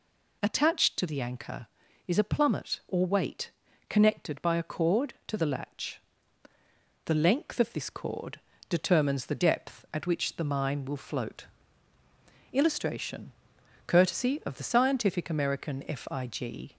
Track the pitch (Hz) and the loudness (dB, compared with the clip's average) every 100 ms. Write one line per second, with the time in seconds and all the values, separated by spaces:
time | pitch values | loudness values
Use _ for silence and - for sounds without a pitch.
0 | _ _ _ _ 208 - 302 330 - - | _ _ _ _ -2 2 2 2 -2 0
1 | 156 143 123 123 - 117 117 _ _ _ | -2 -2 -4 -6 -8 -10 -12 _ _ _
2 | - 175 202 - 294 165 - - - 180 | 0 0 2 2 2 2 -2 -10 -2 0
3 | 180 196 147 - - _ _ _ _ 214 | 2 2 0 -4 -14 _ _ _ _ 4
4 | 214 - - 139 170 170 - - 165 208 | 4 4 -8 -2 0 0 -2 0 2 2
5 | 277 - - 190 151 135 - - - - | 0 -8 -8 -2 0 -2 -6 -10 -12 -12
6 | _ _ _ _ - _ _ _ _ _ | _ _ _ _ -20 _ _ _ _ _
7 | - 156 165 185 - - - 151 - - | 0 4 4 2 -2 -2 0 0 -8 -8
8 | - - - - _ _ - 170 - 170 | -6 -6 -8 -12 _ _ -4 -4 4 4
9 | 143 139 - 147 175 - - - - 156 | 4 -2 -4 2 2 2 -4 -20 -8 -6
10 | 175 170 - - 147 139 135 143 135 143 | -2 -2 -2 -4 -2 0 0 -2 -4 -6
11 | - 139 110 - - _ _ _ _ _ | -4 -4 -4 -8 -20 _ _ _ _ _
12 | _ _ _ - _ 254 302 - 151 - | _ _ _ -20 _ 0 2 0 -4 -4
13 | - - - _ _ _ _ - - 175 | -8 -10 -14 _ _ _ _ -20 4 4
14 | 185 - 247 285 - - - 240 262 269 | 4 2 -2 -2 -6 -8 0 2 4 2
15 | 202 180 - 151 139 139 - 135 - 135 | 0 0 -2 -2 0 -2 -4 -6 -6 -8
16 | - 135 127 - 120 123 131 | -6 -6 -6 -6 -8 -8 -12